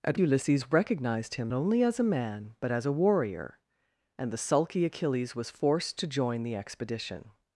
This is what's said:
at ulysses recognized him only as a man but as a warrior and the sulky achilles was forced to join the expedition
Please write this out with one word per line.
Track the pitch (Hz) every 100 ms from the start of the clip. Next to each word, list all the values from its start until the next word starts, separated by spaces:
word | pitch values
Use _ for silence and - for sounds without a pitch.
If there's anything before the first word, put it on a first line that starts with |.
at | - 165
ulysses | 170 135 - 143 -
recognized | 160 - 160 123 113 113
him | - 113
only | 127 175 233
as | 240 233
a |
man | 233 147 113 104 107 -
but | 127
as | 120
a | 131
warrior | 143 190 196 110 85 67 - _ _ _ _ _ -
and | 127
the | 117
sulky | - 147 160 185
achilles | 170 - 160 127 123 117
was | 117
forced | - 147 156 - -
to | 160
join | 135 123 117
the | 117 107
expedition | - - 113 113 - 92 110 _ _